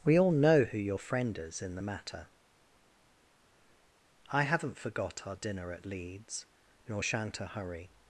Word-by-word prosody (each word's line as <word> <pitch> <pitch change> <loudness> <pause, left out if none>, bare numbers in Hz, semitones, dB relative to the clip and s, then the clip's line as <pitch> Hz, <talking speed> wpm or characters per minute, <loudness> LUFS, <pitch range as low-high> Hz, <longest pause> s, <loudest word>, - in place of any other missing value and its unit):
We 155 +4 +8
all 185 0 +8
know 150 -1 +9
who 110 -1 -5
your 100 -1 -1
friend 125 -1 -2
is 80 0 -7
in 95 -2 -7
the 95 - -7
matter. 100 -1 -8 2.0
I 145 +1 +5
haven't 155 -2 +1
forgot - - -5
our 100 0 -7
dinner 95 -3 -6
at 90 +2 -12
Leeds, 95 +2 -8 0.4
nor 105 -2 -4
sha'n't 105 -2 -1
a 100 - -6
hurry." 90 -2 -9
100 Hz, 155 wpm, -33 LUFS, 95-130 Hz, 2.0 s, know